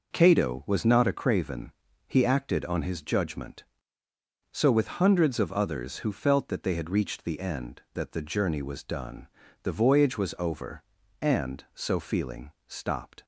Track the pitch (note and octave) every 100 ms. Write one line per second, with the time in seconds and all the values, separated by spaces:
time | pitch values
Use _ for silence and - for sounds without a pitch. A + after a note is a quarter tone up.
0 | _ - F3 D3 C2+ B1+ E2+ G2 A2+ A#2+
1 | G#2+ - C3+ G#2 D#2 B1 A#1 _ _ _
2 | _ C3 A2+ C3+ - E2+ D2+ F2 E2 E2+
3 | - A2 E2+ - A#1+ - _ _ _ _
4 | _ _ _ _ _ - D3 A2 - -
5 | F#3+ F#3 D#3 A#2+ F2 G2 F#2+ C#2+ B1+ -
6 | G#2+ G2 C#3+ C#3 - F#2 G2+ E2 D#2+ G2+
7 | F#2+ - - D2+ F#2 D2 A#1+ - _ -
8 | D2+ E2+ D2+ G#2 F#2+ D2+ C2+ C#2 - D2+
9 | B1 A#1 A#1+ _ - _ G2 E2+ A#2+ D3
10 | C#3+ A#2 F#2+ - F2 D#2 B1 D#2+ _ _
11 | _ _ D3+ A2 C2 C2 - - - F#2
12 | - F#2+ C2 A#1+ B1+ _ _ - - C2+
13 | - -